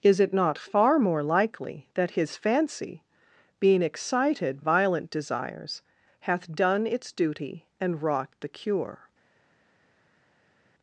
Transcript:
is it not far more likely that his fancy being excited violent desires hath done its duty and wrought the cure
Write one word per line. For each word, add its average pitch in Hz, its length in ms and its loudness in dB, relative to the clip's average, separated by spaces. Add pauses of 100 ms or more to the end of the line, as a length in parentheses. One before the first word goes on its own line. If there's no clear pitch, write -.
is 196 160 6
it 196 140 2
not 175 240 2
far 233 400 2
more 175 240 2
likely 165 720 -2
that 180 180 -2
his 160 240 -2
fancy - 680 -4 (560)
being 190 220 6
excited 175 800 -2
violent 170 500 2
desires - 720 -6 (400)
hath 175 340 -4
done 196 320 0
its - 260 -6
duty 156 520 -4 (140)
and 170 240 -2
wrought 139 260 -2 (120)
the 147 80 -10
cure - 600 -6 (1700)